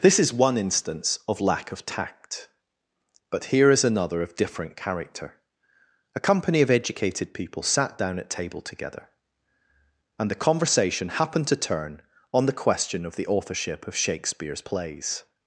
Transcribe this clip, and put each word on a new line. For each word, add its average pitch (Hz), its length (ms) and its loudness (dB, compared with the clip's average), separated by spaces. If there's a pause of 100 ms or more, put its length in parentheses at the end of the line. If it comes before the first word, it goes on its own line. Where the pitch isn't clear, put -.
This - 180 8
is 139 140 2
one 127 240 4
instance 90 680 -2
of 107 120 -2
lack 95 320 0
of - 140 -12
tact, - 640 -10 (800)
but - 160 -4
here 135 240 6
is 135 140 6
another 87 400 0
of - 120 -8
different 87 400 -4
character: - 600 -8 (800)
A - 40 -2
company 180 440 4
of 127 80 4
educated 104 640 0
people - 260 -8
sat - 380 0
down 92 200 -2
at - 120 -10
table 87 320 -6
together, - 480 -12 (1080)
and 107 140 -2
the - 140 -4
conversation 131 760 2
happened 160 280 0
to - 180 0
turn 76 340 -6 (320)
on 127 140 4
the 131 160 0
question 92 420 0
of 85 120 -8
the 92 120 -4
authorship 92 600 -4
of - 80 -10
Shakespeare's 76 680 -4
plays. 80 640 -6 (220)